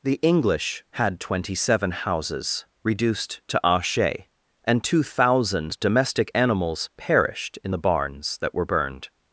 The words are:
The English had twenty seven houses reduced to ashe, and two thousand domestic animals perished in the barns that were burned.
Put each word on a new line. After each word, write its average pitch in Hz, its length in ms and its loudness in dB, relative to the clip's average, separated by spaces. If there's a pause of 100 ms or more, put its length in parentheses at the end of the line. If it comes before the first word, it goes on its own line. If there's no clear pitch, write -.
The 135 200 -2
English 143 680 2
had 98 280 -2
twenty 92 340 -4
seven 101 380 0
houses 80 720 -4 (180)
reduced 110 680 -2
to - 140 0
ashe, 87 360 2 (640)
and 120 200 2
two 160 200 2
thousand 98 760 0
domestic 113 540 0
animals 95 640 0
perished - 680 0
in 95 100 -2
the 92 80 -2
barns 73 600 -2
that - 160 -4
were 87 100 0
burned. 69 440 -2 (240)